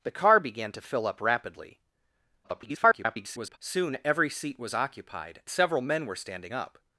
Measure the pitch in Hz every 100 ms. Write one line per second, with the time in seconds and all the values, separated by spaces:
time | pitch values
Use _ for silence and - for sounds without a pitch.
0 | - - 190 220 143 107 110 107 - 127
1 | 107 - 107 120 - 85 - - _ _
2 | _ _ _ _ _ 104 107 147 226 -
3 | 113 110 101 - 107 - - 185 175 131
4 | 147 151 151 - 147 131 113 113 135 -
5 | - 90 78 - - - 180 156 127 156
6 | 131 92 - 92 90 123 87 _ _